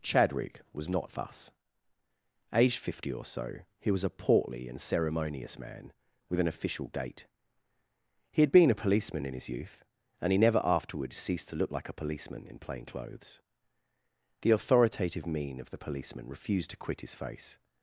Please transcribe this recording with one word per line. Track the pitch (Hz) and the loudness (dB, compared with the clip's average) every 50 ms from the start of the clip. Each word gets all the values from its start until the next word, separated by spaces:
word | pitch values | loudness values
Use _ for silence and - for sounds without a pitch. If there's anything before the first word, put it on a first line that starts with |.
Chadwick | - - - 135 113 82 71 65 53 50 - - - _ - | -4 2 4 6 6 6 4 -2 -4 -4 -10 -18 -20 _ -8
was | - 76 82 | -6 -4 -2
not | 90 87 - - | -2 -2 -2 -4
thus. | - - - - - - - - _ _ _ _ _ _ _ _ _ _ _ _ _ _ _ _ _ _ _ _ - | -8 -8 -8 -6 -8 -10 -10 -10 _ _ _ _ _ _ _ _ _ _ _ _ _ _ _ _ _ _ _ _ 4
Aged | 113 123 127 - - | 4 4 4 4 0
fifty | - - - - - 69 62 | -4 -6 -6 -4 -6 -6 -6
or | 58 57 | -6 -6
so, | - - 58 60 58 50 - - _ _ _ | -6 -6 -6 -6 -6 -8 -12 -14 _ _ _
he | - 107 | 0 0
was | 98 92 92 | 2 2 0
a | 90 | -2
portly | _ - - - 117 101 - - 62 60 64 | _ -2 4 4 4 4 4 0 -8 -8 -8
and | 60 62 67 | -8 -4 -2
ceremonious | - - 95 85 82 78 78 80 78 76 73 67 58 - - | -2 0 2 2 2 2 0 0 -2 -2 -4 -6 -6 -8 -8
man | - 60 55 53 52 50 - _ _ _ _ _ _ _ | -8 -8 -12 -12 -14 -16 -18 _ _ _ _ _ _ _
with | _ 90 87 | _ 0 2
an | 85 | 2
official | 85 - - - - - - 69 | 0 0 -2 -4 -4 -4 -4 -6
gait. | 60 - 71 65 60 - - - _ _ _ _ _ _ _ _ _ _ _ _ _ _ _ _ _ _ _ _ _ | -6 -4 -6 -6 -6 -10 -14 -20 _ _ _ _ _ _ _ _ _ _ _ _ _ _ _ _ _ _ _ _ _
He | _ - | _ 4
had | 151 143 | 4 8
been | - 180 175 139 | 8 8 8 8
a | 107 | 4
policeman | - - 101 98 110 104 - - 78 69 | 4 4 2 2 4 2 0 -2 -2 -4
in | 69 65 | -4 -6
his | 64 - - | -6 -6 -6
youth, | 60 60 82 - - - _ _ _ _ _ _ _ _ | -6 -6 -8 -10 -14 -20 _ _ _ _ _ _ _ _
and | - 90 | 0 2
he | 95 | 4
never | 98 107 113 110 110 - | 6 6 6 6 4 2
afterwards | 87 90 82 - - - 76 67 64 - | 4 2 2 0 -2 -6 -6 -6 -4 -2
ceased | - - - 90 82 - - | -2 0 0 0 -2 -4 -6
to | - | -2
look | 78 92 - | -2 -2 -2
like | 73 71 - - | -2 -6 -6 -6
a | - - | -8 -6
policeman | 80 76 78 71 - - - 55 50 | -4 -4 -4 -4 -6 -8 -8 -10 -12
in | - 57 - | -12 -14 -12
plain | - - 69 62 58 | -8 -8 -8 -8 -10
clothes. | - - 65 58 53 55 55 - - - - _ _ _ _ _ _ _ _ _ _ _ _ _ _ _ _ _ _ _ _ | -10 -8 -8 -8 -8 -12 -14 -14 -16 -18 -18 _ _ _ _ _ _ _ _ _ _ _ _ _ _ _ _ _ _ _ _
The | - 117 | 4 4
authoritative | 110 104 - - 131 123 120 110 - - 98 87 - 85 - | 4 4 6 4 6 6 6 4 4 0 -2 -2 -2 -4 -4
mien | 87 80 76 71 69 65 65 | -2 -2 -2 -4 -4 -6 -8
of | 64 - | -10 -10
the | - - | -12 -10
policeman | - - 71 69 65 - - 60 57 60 | -6 -6 -6 -4 -4 -6 -8 -8 -10 -12
refused | 69 - - - 101 92 87 - | -12 -10 -4 0 0 0 0 -4
to | - | -8
quit | _ - - 71 - | _ -6 -6 -6 -6
his | - - - | -6 -12 -10
face. | - - 60 55 - - - - _ _ _ _ _ | -8 -8 -10 -8 -8 -10 -12 -12 _ _ _ _ _